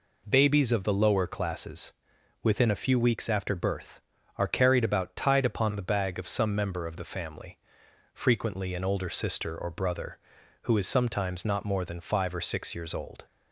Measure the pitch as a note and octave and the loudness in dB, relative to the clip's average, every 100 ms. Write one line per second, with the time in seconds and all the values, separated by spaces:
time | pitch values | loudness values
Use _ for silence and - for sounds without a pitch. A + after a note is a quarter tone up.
0 | _ _ - C3+ C#3+ D3 B2 A2+ F#2 G2+ | _ _ 2 4 6 4 4 2 2 4
1 | G#2+ G2 F2+ - F2 E2 - D#2 - _ | 4 4 0 -2 -4 -2 -6 -6 -8 _
2 | _ _ _ _ A2+ G#2+ A#2 G2+ - B2+ | _ _ _ _ 0 4 2 2 2 2
3 | A#2+ A2+ - G#2+ - F#2 G#2 D2+ - - | 2 0 0 -2 -2 -2 -2 -2 -10 -20
4 | _ _ _ - G2 - B2+ C3 A2 G2+ | _ _ _ -4 -2 2 4 4 2 0
5 | F#2 - C#3 C#3 B2 - A2 G2+ F#2 G#2 | -2 -2 0 2 0 0 0 0 -2 -2
6 | G2 F#2 F#2 - G#2+ G#2 G2+ F2 E2 E2 | -2 -4 0 0 2 0 -2 -4 -6 -8
7 | E2+ G2 E2 D#2 F2 - _ _ - _ | -8 -8 -8 -10 -14 -18 _ _ -20 _
8 | _ - - A#2 A2 G2 F#2 F2+ F#2+ G2 | _ -2 2 2 0 -2 -4 -2 0 0
9 | F2+ - G2+ - E2+ E2 F2 E2+ F#2+ F2 | 0 0 0 0 -2 -6 -8 -2 -2 -2
10 | D#2+ - _ - _ _ - A2 G2 C3 | -8 -12 _ -20 _ _ 0 2 4 2
11 | B2 - F#2 F#2 G#2+ G2+ G#2 G2 F2+ F2 | 0 -2 -2 -2 0 0 0 -2 -2 -8
12 | - G#2 F#2 F2 - F#2+ - E2+ E2 E2 | -2 -2 0 -2 0 0 -4 -6 -6 -6
13 | - - - _ _ | -8 -14 -20 _ _